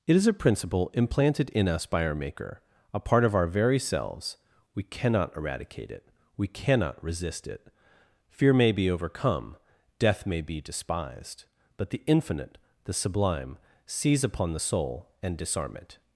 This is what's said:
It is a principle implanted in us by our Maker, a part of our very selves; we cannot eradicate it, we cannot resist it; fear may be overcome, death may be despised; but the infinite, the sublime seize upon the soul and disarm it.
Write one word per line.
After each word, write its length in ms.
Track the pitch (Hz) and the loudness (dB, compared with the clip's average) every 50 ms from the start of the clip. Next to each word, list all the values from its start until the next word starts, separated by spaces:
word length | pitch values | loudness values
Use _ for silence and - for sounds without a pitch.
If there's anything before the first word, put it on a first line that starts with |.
| _ | _
It 80 | - 165 | 4 4
is 100 | 190 196 | 6 6
a 80 | 226 202 | 4 2
principle 560 | - - 139 104 - - 87 - 90 90 - - | 4 4 4 4 4 -2 -2 0 0 0 0 2
implanted 580 | 117 120 113 - - 139 147 147 - 143 - | 0 0 2 2 2 2 4 2 2 -2 0
in 180 | - 110 98 | 0 2 2
us 180 | 92 82 82 - | 2 0 -2 -2
by 200 | - - 85 82 | -2 0 0 0
our 100 | 80 73 | 0 -2
Maker, 460 | 76 69 69 - - - 50 - - _ _ _ _ _ _ - | -4 -6 -8 -8 -10 -12 -12 -12 -16 _ _ _ _ _ _ -8
a 60 | 104 | -8
part 260 | - - 120 120 120 | 0 4 4 4 6
of 100 | 113 101 | 4 4
our 120 | 95 87 | 2 2
very 300 | 85 85 104 110 123 135 | 2 2 2 2 2 2
selves; 600 | 131 - - - 73 57 50 - - - - - _ _ _ _ _ _ _ _ | 0 0 -2 -2 -2 -4 -6 -10 -10 -12 -12 -12 _ _ _ _ _ _ _ _
we 80 | 104 | -8
cannot 540 | 98 _ - - - 120 113 101 82 - - | -8 _ -8 -2 0 2 2 2 0 -2 -4
eradicate 560 | 78 76 73 67 60 - _ - - 52 50 | -8 -6 -6 -6 -8 -10 _ -12 -14 -12 -12
it, 160 | 52 50 _ _ _ _ _ _ _ | -14 -16 _ _ _ _ _ _ _
we 100 | - 104 | -4 -4
cannot 560 | - - - - - 135 120 90 69 - - - | -4 -4 -4 0 2 2 2 2 -2 -4 -8 -8
resist 440 | 82 85 82 87 82 - - - | -8 -6 -4 -6 -6 -8 -8 -12
it; 200 | - 50 - _ - _ _ _ _ _ _ _ _ _ _ _ _ | -12 -12 -12 _ -20 _ _ _ _ _ _ _ _ _ _ _ _
fear 240 | _ - 139 139 135 | _ 2 4 6 6
may 180 | 127 120 113 | 8 6 6
be 180 | 104 101 95 92 | 4 4 2 2
overcome, 680 | 90 82 87 80 _ - - 131 90 67 55 53 - _ _ _ _ _ _ _ _ _ | 2 0 -4 -8 _ -2 -2 0 0 -2 -6 -10 -16 _ _ _ _ _ _ _ _ _
death 260 | 117 107 98 - - | 2 2 2 2 -2
may 140 | 101 87 82 | -4 -4 -4
be 220 | 76 - 82 76 | -4 -6 -8 -10
despised; 840 | 69 71 71 - - - 85 85 78 65 64 - - - - - - _ _ _ _ _ _ | -8 -10 -10 -10 -6 -4 -4 -4 -4 -8 -12 -16 -16 -18 -18 -20 -20 _ _ _ _ _ _
but 140 | - 101 - | -6 -6 -4
the 120 | - - _ | -4 -6 _
infinite, 500 | - 156 160 - - 95 73 64 - - - _ _ _ _ _ | 2 2 2 2 0 -6 -6 -6 -10 -16 -20 _ _ _ _ _
the 80 | - 92 | -6 -6
sublime 640 | - - 101 87 104 101 95 85 73 65 65 65 - _ _ _ _ _ | -4 -4 -2 0 0 0 0 0 -2 -6 -10 -14 -18 _ _ _ _ _
seize 380 | - - - - 151 147 139 131 | -12 -10 -2 2 2 2 2 2
upon 300 | 110 - - 95 85 80 | -2 -2 -2 -2 -2 -2
the 60 | 80 | -4
soul 500 | - - - 92 76 64 60 73 - _ _ _ - | -4 -2 -2 -2 -2 -4 -6 -10 -14 _ _ _ -6
and 120 | 92 85 | -6 -6
disarm 400 | 78 82 - - - 76 60 50 | -6 -6 -6 -4 -6 -6 -6 -10
it. 220 | 50 - - - _ _ _ _ | -14 -18 -18 -20 _ _ _ _